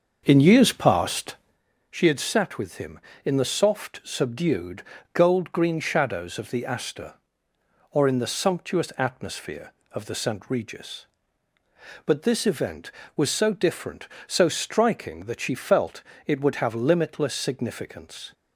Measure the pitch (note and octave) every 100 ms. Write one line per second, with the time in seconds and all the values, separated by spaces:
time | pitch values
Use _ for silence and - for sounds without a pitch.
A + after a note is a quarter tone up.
0 | _ _ - C#3 D3+ A#3+ A#3 - C#3+ F2
1 | - - - - _ _ _ _ _ -
2 | E3+ D3+ - A3+ F3+ - G2 - D#2+ D#2+
3 | - - - C3+ B2 - G#3 G#3 - -
4 | - - C3 A#2 E3+ G2+ F2+ G2+ - -
5 | _ - F3 F#3 F3 - E3+ E3 - E3
6 | C3 F#2 F2 - A2 B2 B2+ A#2+ - -
7 | D2+ - _ _ _ _ _ _ _ D3
8 | C#3 B2+ A#2 - G3 F3 - F3 D#3 -
9 | B2+ - F#2+ - - D2+ - _ _ G2+
10 | G2+ G#2 B2 G2+ - B2+ G#2 - - -
11 | - _ _ _ _ _ _ _ - -
12 | - D3 A#3 A#3 A3 D3+ G#2+ D2+ - -
13 | - - C#3 - G#3+ F#3+ F3 - - -
14 | - - - - E3+ - - - A#3 -
15 | - D#2+ G2 A#2 - B2+ - F#3 F2 -
16 | - - - C#3+ C#3+ - B2 A2+ C3 F3
17 | D#3+ - C#3+ - - B2+ A2+ - G2 -
18 | D#2+ - - _ _